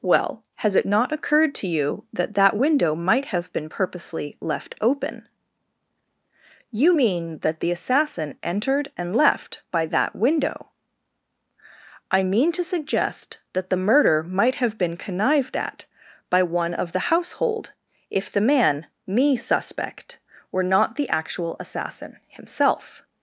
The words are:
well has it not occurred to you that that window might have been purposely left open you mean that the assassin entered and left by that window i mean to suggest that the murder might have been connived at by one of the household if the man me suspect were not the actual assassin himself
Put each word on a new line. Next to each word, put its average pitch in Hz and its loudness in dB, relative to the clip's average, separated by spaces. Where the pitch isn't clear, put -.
well - 2
has 202 0
it - 4
not 214 2
occurred 302 2
to - -4
you 151 -2
that - -2
that 196 4
window 220 2
might 185 0
have 175 -4
been 156 -4
purposely 160 -4
left 151 -4
open - 0
you 294 2
mean 175 2
that 160 -2
the 170 0
assassin 214 -2
entered 269 -2
and 175 -4
left - 0
by 160 0
that 160 0
window 277 0
i 190 2
mean 214 2
to 349 -4
suggest - -4
that 180 -4
the 185 0
murder 185 4
might 190 0
have 226 -2
been 170 0
connived 220 -2
at - -6
by 185 2
one 170 0
of 170 -4
the 185 0
household - -2
if 190 -4
the 202 2
man 208 2
me 247 2
suspect - -4
were 185 0
not 190 2
the 294 -2
actual 165 -4
assassin - -8
himself - -2